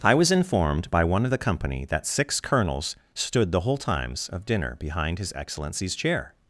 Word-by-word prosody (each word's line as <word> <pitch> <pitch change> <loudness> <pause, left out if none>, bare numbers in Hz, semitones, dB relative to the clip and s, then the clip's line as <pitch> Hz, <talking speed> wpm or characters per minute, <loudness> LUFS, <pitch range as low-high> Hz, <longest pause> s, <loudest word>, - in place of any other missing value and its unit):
I 115 +5 +8
was 170 +4 +6
informed 90 - +2
by 85 0 +4
one 95 +8 +2
of 130 - -1
the 130 - +3
company, 70 - -2
that - - -1
six - - +2
colonels 70 +2 0 0.2
stood 85 - +1
the 90 - +2
whole 135 +3 0
times 65 - -3
of 95 +2 -9
dinner 85 - -1
behind 80 +2 -3
his 100 -4 -5
Excellency's 85 +5 -5
chair! - - -1
90 Hz, 195 wpm, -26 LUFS, 75-115 Hz, 0.2 s, I